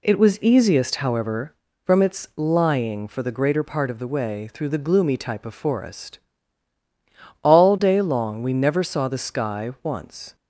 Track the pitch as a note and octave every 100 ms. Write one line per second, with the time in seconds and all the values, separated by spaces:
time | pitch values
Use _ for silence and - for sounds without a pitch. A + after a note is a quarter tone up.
0 | - G3 G#3+ F#3+ A3+ B3+ A3+ C#3+ B2 -
1 | C#3 A#2 A2 A2 D3 _ _ _ - F#3
2 | G3 - - - D#3 E3+ E3 C#3 A2+ G#2
3 | G#2 - B2+ A#2 C#3 D3 D3+ D#3 C3+ A2+
4 | B2 C#3+ A#2 G#2 G#2+ - D3 D3+ C#3+ F#3+
5 | E3 C3 - A2 - - D3+ A#2 F2 -
6 | - - _ _ _ _ _ _ _ _
7 | _ _ - _ D3+ E3 F#3 G3+ G3 G3
8 | F#3+ B2+ A2 G#2+ B2 C3 C#3 E3 F3+ D3+
9 | C3 B2+ - C3+ A2 G#2 A2+ B2+ D#3+ A2
10 | - - - _